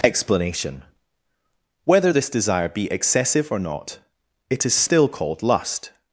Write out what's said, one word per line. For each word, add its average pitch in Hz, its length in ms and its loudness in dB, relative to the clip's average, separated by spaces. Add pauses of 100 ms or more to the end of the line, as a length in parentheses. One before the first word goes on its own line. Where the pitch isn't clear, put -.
Explanation 87 760 -2 (1040)
Whether 180 260 4
this 143 200 2
desire 90 400 0
be 104 200 -4
excessive 127 640 0
or 104 80 -2
not, 80 400 -8 (500)
it 127 160 0
is 123 80 0
still 156 360 4
called - 340 -6
lust. - 480 -2 (220)